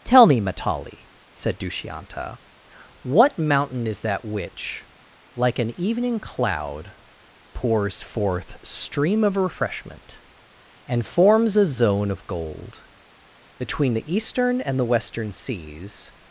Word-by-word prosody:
"Tell 250 -1 +9
me, 135 - +4
Matali," 95 -2 -5 0.3
said - - -2
Dushyanta, - - -8 0.6
"what 220 - +4
mountain 140 -6 0
is 110 -3 -3
that 105 0 -3
which, 105 -1 -7 0.5
like 125 0 0
an 115 -1 -1
evening 230 +5 -2
cloud, 105 - -5 0.6
pours 110 -5 0
forth 95 -6 -4
stream 185 +10 +3
of 200 -2 +1
refreshment 185 -3 -4 0.7
and 120 -2 -2
forms 215 +4 +5
a 205 -1 +6
zone 105 - +2
of 100 - -9
gold 80 -4 -9 0.7
between 135 -5 -1
the 115 +9 -4
eastern 250 +4 +1
and 135 - -3
the 125 - +1
western 115 -2 +1
seas 95 - +1
125 Hz, 120 wpm, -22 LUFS, -, 0.7 s, Tell